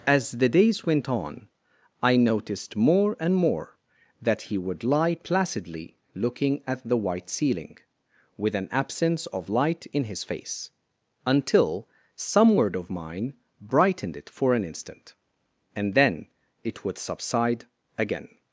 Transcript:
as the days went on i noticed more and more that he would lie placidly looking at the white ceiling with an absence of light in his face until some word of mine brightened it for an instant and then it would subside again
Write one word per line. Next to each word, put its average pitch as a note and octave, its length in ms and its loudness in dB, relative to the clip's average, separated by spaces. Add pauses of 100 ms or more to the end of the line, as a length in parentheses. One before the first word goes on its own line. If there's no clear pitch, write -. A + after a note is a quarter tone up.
as C#3+ 240 2
the B2 180 2
days G3+ 360 4
went D3+ 220 2
on G2 400 -4 (540)
i B2+ 140 4
noticed A2+ 600 0
more F#3 440 4
and F3 160 0
more D#3+ 420 0 (440)
that A2+ 220 0
he G#2 140 -4
would F2+ 260 -4
lie D#3 320 2
placidly F#2+ 800 -4 (200)
looking C3+ 500 0
at C3 220 -6
the A#2+ 100 2
white F2+ 320 -4
ceiling G2 480 -4 (580)
with G3+ 200 -2
an F#2+ 160 -4
absence - 560 -2
of - 240 -8
light C#3+ 440 -2
in C#3+ 120 0
his G#2 180 -8
face - 480 -10 (560)
until B2 600 2 (280)
some A3 400 4
word G#2+ 240 2
of F2+ 160 -6
mine F2+ 440 -6 (280)
brightened C3 540 2
it D2 120 -14
for B2+ 260 0
an A2+ 100 0
instant - 500 -12 (600)
and G2+ 180 -2
then A#2 320 2 (380)
it - 200 -6
would F#2+ 140 -4
subside A#2 680 -4 (340)
again G#2 300 -4 (240)